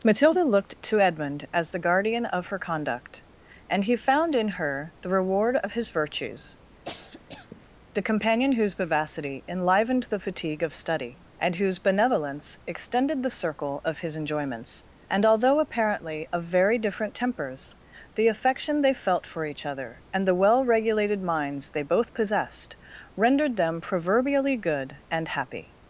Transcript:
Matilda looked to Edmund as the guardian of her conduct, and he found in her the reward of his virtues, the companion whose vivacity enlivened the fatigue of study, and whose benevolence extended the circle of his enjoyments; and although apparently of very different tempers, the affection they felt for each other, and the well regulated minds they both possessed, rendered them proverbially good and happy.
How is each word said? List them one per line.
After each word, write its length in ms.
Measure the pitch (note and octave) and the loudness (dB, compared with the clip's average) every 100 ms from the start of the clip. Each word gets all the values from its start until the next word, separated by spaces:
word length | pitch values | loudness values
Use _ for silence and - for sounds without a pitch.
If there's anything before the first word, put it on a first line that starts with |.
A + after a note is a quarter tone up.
Matilda 400 | A3+ G#3 D4+ E4+ | 4 6 6 6
looked 380 | D#4+ G3+ - - | 4 2 0 -10
to 180 | - G#3+ | -2 4
Edmund 480 | F#3+ D#3 C#3+ C#3+ D3 | 4 2 -6 -6 -4
as 160 | F3 E3 | -2 -2
the 160 | F3+ | -2
guardian 400 | E3+ F3+ G#3+ A#3 | 2 2 2 -2
of 240 | A#3 F3+ F3 | -2 -4 -4
her 100 | F#3+ | -8
conduct, 640 | - D#3+ C#3+ B2 - - - - - - - | -4 -4 -2 -6 -8 -20 -20 -20 -20 -20 -2
and 160 | F#3+ | -2
he 140 | G3 A#3+ | 2 0
found 360 | - C#4 E4+ | 2 2 2
in 140 | C4+ G#3+ | 0 0
her 460 | F3+ D3+ C#3 D#3+ - | -2 -4 -4 -8 -12
the 80 | F3+ | -2
reward 480 | F#3+ F#3 G3 A3 B3 | 0 2 2 2 0
of 160 | G#3 | -2
his 160 | A#3 A3+ | -4 -4
virtues, 680 | E3 D3+ - A#2 G#2 - - - - - - - - - - - - - - - | -2 -2 -4 -8 -8 -12 -12 -20 -18 -16 -16 -20 -20 -20 -20 -20 -20 -20 -20 -6
the 100 | G3+ | -4
companion 480 | F#3+ G#3+ A3 A3+ C4+ | 0 0 2 2 2
whose 220 | A#3+ G#3 | 2 0
vivacity 680 | - E3+ D#3 D#3 - C#3+ C3+ - | 0 0 0 0 -4 -6 -8 -8
enlivened 540 | F#3 F3+ F#3+ A3+ B3+ | -2 4 4 4 0
the 160 | A#3 G3+ | 0 -4
fatigue 440 | - F3+ D#3+ D3+ | -4 -6 -6 -2
of 120 | D#3+ | -4
study, 480 | - - D#3+ A#2+ - - - | -4 -2 -4 -4 -12 -20 -4
and 180 | F3 F3 | -2 0
whose 220 | G3 F3+ | -2 0
benevolence 800 | G3 G3 B3 G#3 C#3+ D3 - - - | 0 2 2 2 -2 -6 -10 -12 -12
extended 560 | E3 - A#3+ C#4 D4 | -8 -2 0 0 0
the 100 | B3+ | -2
circle 480 | - E3 D3 C#3+ C#3+ | -2 -4 -4 -6 -4
of 180 | D#3+ D3+ | -4 -4
his 140 | E3 | -6
enjoyments; 680 | D#3 D3+ D3+ C#3+ A#2 - - - - - | -6 -4 -2 -4 -6 -4 -6 -6 -20 -4
and 160 | G3 | 2
although 340 | A3 A3 B3 D4 | 4 4 4 2
apparently 720 | D#4 - G#3+ G3+ D#3+ D#3 D#3+ | 0 0 0 -2 -6 -8 -6
of 100 | F3 | -6
very 320 | E3+ F3+ G3 A#3+ | 0 2 4 2
different 380 | G#3+ - G#3+ | -2 -4 -8
tempers, 600 | - B3 A#3+ C#3 C3 - - - - - | -2 -4 -4 -8 -8 -10 -12 -20 -20 -10
the 140 | - A3 | 0 2
affection 540 | G#3 B3+ C4 - D4 | 4 0 0 -2 2
they 100 | C#4 | 2
felt 340 | C4 - F3 - | 2 0 0 -2
for 200 | E3 D#3 | -6 -6
each 180 | C#3 | -4
other, 380 | D3 C3+ A#2+ B2 - | -6 -6 -8 -12 -6
and 160 | F#3+ F#3+ | 0 2
the 60 | |
well 320 | F3+ G3 B3 B3+ | 6 6 6 4
regulated 560 | A3+ A3 G#3+ G#3 G#3 | 2 2 2 0 0
minds 480 | F#3 D#3+ C#3+ C#3+ - | 0 0 -2 -4 -6
they 120 | D3+ | -6
both 300 | C#3+ F#3 A#3 | 0 0 0
possessed, 640 | - G#3 G3+ C3+ - - - - - - - | -2 0 0 -2 -6 -10 -12 -20 -20 -14 2
rendered 400 | A3+ C#4 D4+ A3 | 4 4 2 0
them 240 | E3 E3 | 0 -2
proverbially 760 | - F3+ E3+ A3+ C4 C#4 C#4 B3+ | -4 -2 2 2 2 0 0 0
good 420 | F3+ C#3+ C3 C3 - | -2 -2 -4 -12 -6
and 180 | E3 E3 | -4 -2
happy. 460 | D3 B2+ F#2+ D#2+ - | -4 -4 -8 -14 -20